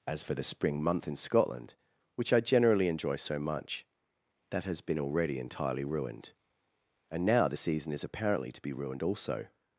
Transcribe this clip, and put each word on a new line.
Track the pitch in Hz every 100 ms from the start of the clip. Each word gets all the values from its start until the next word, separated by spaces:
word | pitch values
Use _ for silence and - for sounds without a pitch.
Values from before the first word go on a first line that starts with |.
| -
"As | 76
for | -
the | 65
spring | 73 - 82 73
month | 80 87 80
in |
Scotland, | 73 - 117 50 60 58 - _ _ _
which | - 117
I | 120
generally | 113 123 117 104 92
enjoy | 82 76 69
so | - 76
much, | 76 76 - - - _ _ _ _ _ _
that | 98
has | 92 82
been | - 78
already | 71 78 82 65
entirely | 62 - 69 65
ruined. | 71 76 64 55 - _ _ _ _ _ _ _ _
And | 82
now | 92 120 76
the | 69
season | - 78 76
is | 73
apparently | 73 - 104 87 62
to | -
be | 73
ruined | 65 69 67
also. | 85 101 - 57 55 _ _